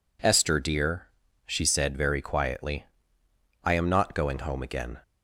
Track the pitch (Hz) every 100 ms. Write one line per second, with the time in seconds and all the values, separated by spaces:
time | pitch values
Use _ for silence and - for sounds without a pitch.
0 | _ _ - 90 - 76 73 76 76 87
1 | - _ _ _ - - 80 - 71 69
2 | 71 71 - 73 67 64 73 73 - _
3 | _ _ _ _ _ _ 87 85 87 92
4 | - - 71 67 71 67 64 65 60 60
5 | _ _